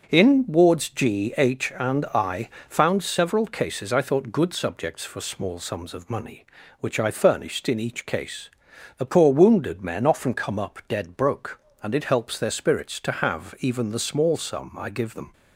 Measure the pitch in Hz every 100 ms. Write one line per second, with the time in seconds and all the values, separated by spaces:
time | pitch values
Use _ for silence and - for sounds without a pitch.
0 | _ 160 233 277 254 156 175 165 - -
1 | 131 101 104 - 127 131 - - 127 135
2 | - 117 95 90 113 - - - 156 196
3 | - - 170 220 220 - 82 - 101 123
4 | 135 139 123 135 175 - 110 90 82 -
5 | - 98 - - 95 87 - 92 87 92
6 | 87 113 76 - _ - - _ 113 -
7 | 107 - 185 98 - - - 113 117 -
8 | - 104 69 - - _ _ - - _
9 | 127 180 156 135 202 214 113 90 90 85
10 | 135 165 135 107 - 104 98 - _ 104
11 | 87 90 139 - - - _ _ 107 139
12 | - 127 - - 110 - - 107 - -
13 | - - 135 80 90 - 135 123 110 117
14 | - 139 165 151 - 69 67 92 98 101
15 | 113 - - _ _